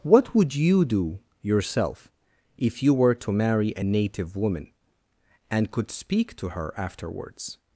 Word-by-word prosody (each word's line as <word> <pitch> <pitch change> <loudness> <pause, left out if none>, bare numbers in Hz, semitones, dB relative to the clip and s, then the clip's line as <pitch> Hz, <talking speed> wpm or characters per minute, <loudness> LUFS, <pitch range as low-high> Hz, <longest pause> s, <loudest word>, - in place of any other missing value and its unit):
What 245 +4 +7
would 185 - +4
you 175 +5 +5
do, 95 - -1 0.2
yourself, 105 -1 -1 0.5
if 120 +1 -2
you 145 +1 +6
were 125 -2 +5
to 115 -3 -5
marry 110 0 +1
a 95 - -5
native 100 -2 -1
woman, 95 -7 -3 0.8
and 110 -1 0
could 115 -3 -3
speak 225 +4 -2
to 95 - -7
her 85 -3 -7
afterwards." - - -9
110 Hz, 145 wpm, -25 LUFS, 100-140 Hz, 0.8 s, What